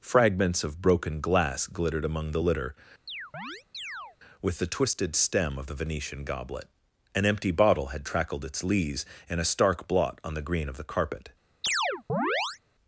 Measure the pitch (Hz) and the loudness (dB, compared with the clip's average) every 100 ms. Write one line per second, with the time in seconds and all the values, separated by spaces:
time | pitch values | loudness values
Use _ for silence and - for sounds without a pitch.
0 | - 127 113 92 92 87 80 80 92 87 | 6 6 6 6 2 2 -2 2 6 6
1 | 85 78 85 90 76 65 - - 85 78 | 2 -4 2 4 4 -2 -6 -2 0 0
2 | 76 78 78 78 85 71 65 - - - | 0 -2 0 0 2 2 -2 -10 -20 -20
3 | - - - - 240 392 _ - 906 - | -16 -14 -12 -12 -12 -14 _ -14 -12 -12
4 | 831 _ - - 95 - 90 - 131 - | -14 _ -20 -4 -4 -2 -4 -2 -2 0
5 | 90 - - 101 78 67 67 71 78 76 | -2 0 0 0 0 -4 -8 -6 -4 -4
6 | - 69 71 65 64 65 50 _ _ _ | -6 -8 -6 -6 -6 -10 -12 _ _ _
7 | _ 98 101 107 156 80 107 80 69 71 | _ 2 2 2 0 4 6 4 0 -6
8 | 71 85 82 73 71 - 92 104 78 67 | -4 -2 -2 -4 -6 -6 0 0 0 -4
9 | - - - 85 82 - 101 90 - 92 | -10 -16 -6 -2 -2 4 4 4 2 2
10 | 69 - - 78 73 85 71 65 - 90 | 2 -2 -6 -6 -2 -4 -4 -8 -4 -2
11 | 78 - - _ _ _ - 880 906 427 | -2 -4 -14 _ _ _ -4 0 -2 -4
12 | - 466 480 698 855 - _ _ | -4 -2 0 -2 -4 -8 _ _